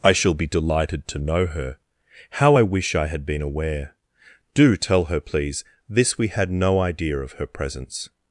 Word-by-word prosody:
I 95 - +8
shall 95 -1 +3
be 80 +1 -3
delighted 80 -1 -1
to - - -6
know 80 +5 0
her. 75 -7 -7 0.5
How 145 +1 +6
I 125 -5 +8
wish 95 -3 -1
I 75 - +1
had 80 -3 -7
been 75 0 -3
aware! 75 0 -5 0.6
Do 140 -8 +7
tell 90 -1 +2
her, - - -2
please, 70 -2 -4 0.2
this 120 +4 +3
we 115 - +1
had 95 -3 -2
no 95 +1 +2
idea 80 -5 -2
of 65 -1 -9
her - - -7
presence. 65 0 -8
85 Hz, 190 wpm, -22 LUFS, 75-95 Hz, 0.6 s, I